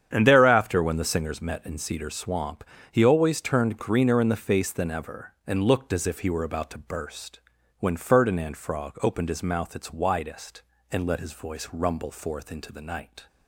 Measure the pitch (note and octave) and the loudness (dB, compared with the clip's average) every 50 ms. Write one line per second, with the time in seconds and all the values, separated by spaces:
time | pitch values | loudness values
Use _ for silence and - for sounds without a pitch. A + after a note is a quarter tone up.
0 | _ _ - A2+ A2 C3 C#3 C3 B2+ B2+ A#2+ A2 G#2 - - F2+ E2 D#2+ D#2+ D#2+ | _ _ 2 4 8 8 10 10 8 8 6 4 4 2 0 0 2 2 0 -2
1 | D#2 - - F2+ D#2+ D#2 D2+ - E2+ E2+ D#2+ - - - D#2 D#2 - - E2 D#2 | -2 0 -2 -2 -2 -2 -6 -6 -6 -6 -8 -8 -8 -10 -10 -8 -6 -6 -6 -6
2 | D#2 D2+ - - - - F2 F2 D2+ D2 D2+ _ - - - - - - _ A#2 | -8 -10 -10 -10 -6 -6 -4 -4 -4 -6 -8 _ -20 -20 -20 -20 -20 -2 _ 6
3 | A2+ A#2+ D3+ D#3+ E3 D#3+ D3+ - - - - B2+ A#2 A2+ G2 - - - G#2 B2 | 6 6 6 6 4 2 0 -2 -4 0 2 2 2 2 -2 -4 -4 0 2 2
4 | C3 B2 A#2+ A#2+ A#2 A2+ A2 - - - G2+ F#2+ F#2+ - - - F2+ E2 D#2+ D#2+ | 4 4 4 4 4 2 0 -2 0 0 0 0 0 -2 -4 -4 -4 -4 -4 -6
5 | D#2 - - - - - _ _ _ - G2 F#2+ G2 A2+ C3+ B2+ - _ F#2 F2 | -8 -10 -14 -14 -16 -20 _ _ _ -4 -2 0 4 4 2 2 2 _ -4 -2
6 | - F#2 E2 - - F#2 E2+ E2 D#2+ D2+ D#2 D#2+ D#2+ - - D#2 D2+ _ F2+ E2 | -2 -4 -4 -2 -2 -2 -2 -2 -4 -4 -6 -6 -6 -8 -12 -16 -12 _ -8 -8
7 | D2 - - - - - - _ _ _ _ _ _ _ _ _ - F#2 F2 E2+ | -8 -10 -14 -16 -16 -16 -18 _ _ _ _ _ _ _ _ _ -2 -2 -2 -2
8 | - - C3 B2+ B2 A2 F#2 F2 D#2+ D#2 D2 - - - D#2+ D2+ D2 C#2+ - - | 4 6 6 6 6 4 0 -2 -4 -6 -8 -10 -8 -6 -6 -6 -6 -10 -6 -2
9 | - A#2+ - - F2 E2 E2 - - F2+ F2 E2+ E2 - - - - - D#2 E2+ | -2 -2 0 0 -4 -4 -4 -4 -2 -2 -2 -2 -4 -6 -10 -14 -14 -12 -8 -2
10 | F2+ F#2+ F#2 F2 D2+ D2+ - - - - _ - _ _ _ _ _ _ - F#2+ | 0 0 0 -2 -4 -8 -12 -14 -18 -18 _ -20 _ _ _ _ _ _ -4 -4
11 | F2 F2 E2+ E2+ E2+ D#2 - - - D#2+ D#2 D2+ - - - E2+ E2+ F2 E2+ D#2+ | -2 -2 -2 -4 -4 -12 -12 -12 -10 -10 -10 -10 -12 -12 -6 -2 -2 -2 -2 -4
12 | D#2 D2 - - - E2 D2+ D2 - - E2+ D#2 - - - D2+ D2+ D#2 E2+ D#2 | -6 -10 -12 -10 -8 -8 -8 -8 -10 -12 -14 -14 -14 -14 -16 -14 -10 -10 -10 -10
13 | - _ _ - - _ _ _ _ | -10 _ _ -20 -20 _ _ _ _